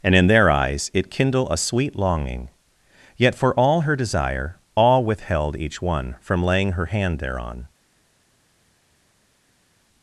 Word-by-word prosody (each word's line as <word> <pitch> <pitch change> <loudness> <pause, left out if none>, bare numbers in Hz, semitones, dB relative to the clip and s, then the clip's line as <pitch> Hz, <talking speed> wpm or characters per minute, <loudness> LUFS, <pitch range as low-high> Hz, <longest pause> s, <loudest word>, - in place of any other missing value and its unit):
And 95 -1 +4
in 90 -1 +7
their 110 -2 +7
eyes 70 0 0
it 95 -1 -2
kindle 130 +3 0
a - - -1
sweet 130 +4 -1
longing; 70 -11 -3 0.7
yet 125 0 +4
for 130 -1 +1
all 145 +7 +3
her 155 -1 0
desire, 70 - -4 0.2
awe 120 +4 +6
withheld 90 - -3
each 75 -1 -8
one 75 -8 -4
from 90 -2 -2
laying 95 +2 +1
her 85 -1 -4
hand 95 -5 -3
thereon. 65 -1 -9
90 Hz, 140 wpm, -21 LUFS, 70-120 Hz, 0.7 s, in